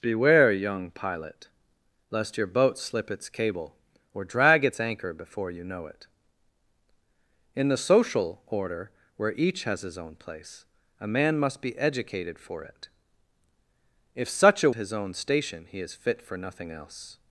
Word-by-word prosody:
Beware, 125 +7 +7
young 95 -2 -4
pilot, 85 -3 -9 0.6
lest 110 -1 -4
your 110 -2 -2
boat 130 +8 +2
slip - - -5
its - - -9
cable 110 -4 -4 0.4
or 100 - -8
drag 145 - +6
its - - -1
anchor 115 -1 -4
before 90 - -9
you 85 0 -13
know 90 -2 -10
it. 75 - -19 1.5
In 135 0 0
the 135 -2 +2
social 220 - +3
order 95 -5 -6 0.3
where 110 0 -2
each 185 +3 -1
has 100 -5 -4
his 90 -2 -11
own 80 -2 -13
place 80 -2 -16 0.4
a 105 - -8
man 150 +7 +2
must 140 -1 -1
be 125 -3 -7
educated 105 - -3
for - - -12
it. - - -18 1.3
If - - -5
such 205 +1 +6
a - - +7
his 105 -2 -8
own 100 -4 -6
station 140 - -2
he 100 - -12
is 90 - -9
fit - - -3
for 95 - -11
nothing 90 -2 -12
else. 75 -2 -15
105 Hz, 160 wpm, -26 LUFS, 90-135 Hz, 1.5 s, Beware